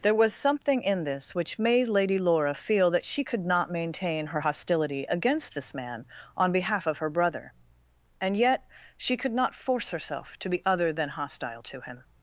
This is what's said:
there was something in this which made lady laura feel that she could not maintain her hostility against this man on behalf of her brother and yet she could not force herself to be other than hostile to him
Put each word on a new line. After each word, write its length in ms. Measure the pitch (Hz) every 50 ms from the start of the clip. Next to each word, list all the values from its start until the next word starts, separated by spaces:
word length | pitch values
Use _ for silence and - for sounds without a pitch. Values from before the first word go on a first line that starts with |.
| -
there 120 | 208 220
was 180 | 214 226 214 -
something 480 | - - 277 294 285 - - 269 254
in 220 | - 196 196 185 160
this 320 | 143 135 139 - - -
which 240 | 180 165 - - -
made 280 | 214 233 240 247 254
lady 300 | 233 208 196 196 190 190
laura 380 | 190 180 175 165 160 147 143 147
feel 340 | - - - 214 202 185 175
that 160 | 170 175 -
she 180 | - - - 277
could 220 | - - 208 170
not 240 | 175 180 175 170 -
maintain 560 | 175 170 165 165 160 - 190 175 160 156 151
her 160 | 151 160 151
hostility 680 | 147 156 147 - - - 175 160 156 143 143 139 135 -
against 460 | - 175 - 240 294 320 - - -
this 200 | 147 - - -
man 300 | 139 123 123 120 113 131 - - - - - _
on 160 | - 185 185 175
behalf 340 | 185 180 185 214 190 -
of 120 | 160 147 -
her 100 | 156 156
brother 440 | 151 170 175 175 147 113 - - _ _ _ _ _ _ _ _ _ _ _ _ _ _
and 160 | 190 190 202
yet 280 | 202 240 254 262 - - _ - - - - _
she 200 | - - - 254
could 160 | 240 - 262 220
not 220 | 247 262 - -
force 360 | - - - 254 240 - -
herself 460 | - 156 - - 151 131 120 - - _
to 100 | - 185
be 160 | 180 175 _
other 280 | 190 185 175 175 165 151
than 160 | 160 156 143
hostile 540 | 143 160 143 139 - - 143 120 117 117 -
to 180 | - - 131
him 240 | - - 123 123 - _ _ _